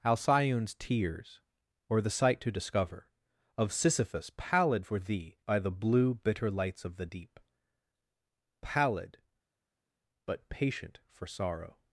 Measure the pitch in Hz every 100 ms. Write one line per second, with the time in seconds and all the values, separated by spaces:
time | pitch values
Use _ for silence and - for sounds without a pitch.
0 | 117 117 - 143 139 123 110 - - 123
1 | 87 80 - - _ _ _ _ _ 110
2 | 104 - 131 123 120 98 - 101 90 -
3 | _ _ _ _ _ - 107 - 165 -
4 | 110 80 - - - 180 170 110 95 104
5 | 92 101 82 _ - 104 95 92 110 123
6 | 127 120 110 104 110 98 95 - 90 87
7 | 87 92 82 - _ _ _ _ _ _
8 | _ _ _ _ _ _ - 147 143 95
9 | 87 - _ _ _ _ _ _ _ _
10 | _ _ - 95 _ - 139 - - -
11 | _ - 90 - 92 82 78 _ _